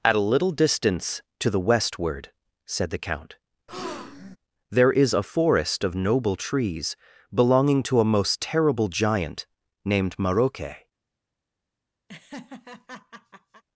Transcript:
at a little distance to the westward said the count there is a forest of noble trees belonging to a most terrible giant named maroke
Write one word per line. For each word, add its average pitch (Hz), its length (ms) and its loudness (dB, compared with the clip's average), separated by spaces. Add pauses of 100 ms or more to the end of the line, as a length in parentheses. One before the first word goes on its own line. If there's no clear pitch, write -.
at 113 120 4
a 107 60 2
little 127 320 2
distance 117 680 0 (180)
to 117 100 0
the 98 100 0
westward 90 720 0 (340)
said 87 240 -4
the 85 80 -6
count 78 380 -8 (1300)
there 123 220 4
is 131 220 4
a 98 100 2
forest 123 640 0
of 90 100 -2
noble 101 400 0
trees 98 640 -4 (360)
belonging 127 520 4
to 123 160 4
a 107 40 4
most 104 360 2
terrible 135 480 0
giant 101 580 -2 (380)
named 98 340 0
maroke 95 680 -2 (3000)